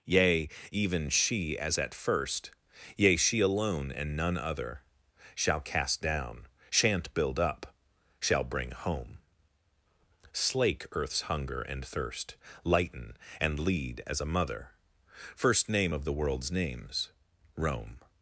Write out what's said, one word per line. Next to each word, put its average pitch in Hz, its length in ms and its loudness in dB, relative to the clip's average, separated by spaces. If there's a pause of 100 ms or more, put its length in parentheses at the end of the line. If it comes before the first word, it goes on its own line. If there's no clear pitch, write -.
Yea, 87 440 6 (220)
even 90 380 0
she 82 500 0
as 73 180 -2
at 71 160 -2
first, - 580 -2 (460)
Yea, 95 200 8
she 110 240 4
alone 98 500 2
and 73 240 -4
none 85 220 0
other, 67 460 -4 (520)
Shall 78 260 2
cast - 400 -2
down, 64 460 -2 (240)
shan't 101 440 2
build 69 240 2
up, - 360 -2 (440)
shall 71 240 2
bring 64 280 -4
home; 67 480 -4 (1120)
Slake 117 600 0
earth's 73 300 -2
hunger 67 380 -4
and 65 240 -6
thirst, - 520 -6 (260)
Lighten, 82 540 0 (240)
and 76 180 2
lead 76 480 0
as 69 140 -4
a 71 40 -2
mother; 76 460 -2 (640)
First - 340 2
name 98 260 2
of 71 120 -2
the 73 80 0
world's 69 380 0
names, 73 580 -2 (460)
Rome. 60 440 -4 (220)